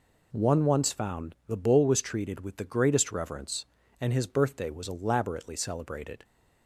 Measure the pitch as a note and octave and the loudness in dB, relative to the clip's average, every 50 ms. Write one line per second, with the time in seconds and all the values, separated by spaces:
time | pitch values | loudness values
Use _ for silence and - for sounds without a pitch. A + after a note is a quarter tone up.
0 | _ _ _ _ _ _ - G#2+ G#2 A#2+ C#3+ D#3 D3+ D3 C#3+ C#3 C#3 - - - | _ _ _ _ _ _ -2 2 4 4 4 6 4 4 4 2 2 0 -2 -4
1 | A2 G2 F2+ E2 E2 E2 - _ _ - A2+ G2 F2+ A#2 B2 D3 D3 C3+ C3 - | -6 -6 -4 -6 -8 -10 -12 _ _ -8 -8 -2 4 6 6 8 8 6 4 2
2 | - - - A2 G2+ F#2+ F#2+ - F#2 G2 - - G2 F2+ - A#2+ B2 C#3+ C#3+ C3+ | 0 -4 -4 -4 -4 -4 -6 -8 -8 -12 -10 -10 -12 -4 0 2 2 4 4 2
3 | - - G2+ F2 E2 - D2+ C#2 C#2 - - - - _ _ _ _ _ _ _ | 0 0 -2 -6 -6 -6 -6 -10 -8 -10 -10 -10 -10 _ _ _ _ _ _ _
4 | B2 A#2+ A#2+ C3 A#2+ - _ C3+ C#3 C3+ - - F#2 D#2+ D2+ E2+ F2+ F#2+ F2+ F2 | -2 0 2 0 0 0 _ 2 2 2 0 -6 -6 -6 -6 -8 -10 -10 -8 -4
5 | F#2+ A2 A#2 B2 A2 G2 E2 D#2+ - - D#2+ - - G2+ F2 E2+ D#2+ - D#2 D2 | 0 0 0 2 0 -2 -6 -8 -8 -10 -8 -8 -6 -6 -6 -8 -8 -8 -10 -10
6 | D2 - - - - _ _ _ _ _ _ _ _ | -10 -12 -14 -16 -18 _ _ _ _ _ _ _ _